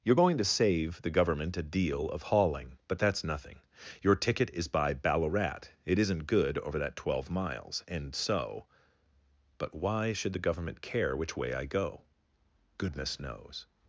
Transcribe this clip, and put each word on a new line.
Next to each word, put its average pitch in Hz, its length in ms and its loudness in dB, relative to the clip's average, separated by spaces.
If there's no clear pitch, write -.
You're - 120 6
going 175 240 6
to 104 80 2
save 85 560 2
the 85 80 -4
government 82 480 2
a 87 40 -2
deal 76 480 0
of 76 140 -8
hauling, 71 540 2
but 92 100 -2
that's 104 240 0
nothing; - 380 -6
your 95 140 6
ticket - 360 0
is 82 160 -4
by 73 260 0
Ballarat, 80 800 0
it 92 140 4
isn't 92 280 2
good 73 340 2
over 73 200 -4
that 69 160 -4
twelve 73 340 -2
miles, 85 560 -4
and 71 300 -6
so" 58 500 -2
"But 76 180 -6
why 110 380 0
should 104 180 -2
the 95 80 -4
government 82 400 -2
care 71 380 0
which - 180 -4
way 62 180 -2
I 67 120 -4
go?" 92 380 -4
"Goodness 71 420 -4
knows! - 460 -12